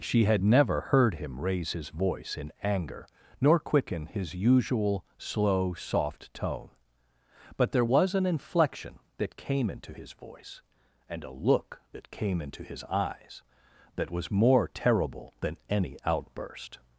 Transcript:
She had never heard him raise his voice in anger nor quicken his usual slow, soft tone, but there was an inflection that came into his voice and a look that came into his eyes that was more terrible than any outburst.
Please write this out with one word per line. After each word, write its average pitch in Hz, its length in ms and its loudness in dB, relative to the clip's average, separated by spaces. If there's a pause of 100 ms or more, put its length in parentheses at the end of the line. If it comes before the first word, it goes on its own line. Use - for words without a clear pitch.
She 117 220 2
had 101 200 4
never 104 420 4
heard 123 320 4
him 71 260 -8
raise 90 320 -2
his 82 180 -6
voice 82 480 -4
in 76 240 -8
anger 98 460 -4 (340)
nor 151 180 6
quicken 87 460 0
his 90 300 -4
usual 107 680 2 (140)
slow, 95 560 0
soft - 640 -4
tone, 65 340 -6 (880)
but 123 140 2
there 123 140 2
was 143 300 4
an 190 120 2
inflection 165 760 -2 (200)
that - 180 -4
came 135 320 -2
into 76 240 -10
his - 180 -14
voice - 500 -18 (460)
and 85 160 -8
a 67 80 -10
look 95 500 -2 (120)
that - 180 -14
came 92 300 -2
into 71 200 -10
his 73 240 -12
eyes - 580 -6 (520)
that 85 160 -4
was 87 180 -4
more 113 380 4
terrible 76 720 0
than 78 160 -2 (140)
any 90 340 -2
outburst. - 760 -6 (200)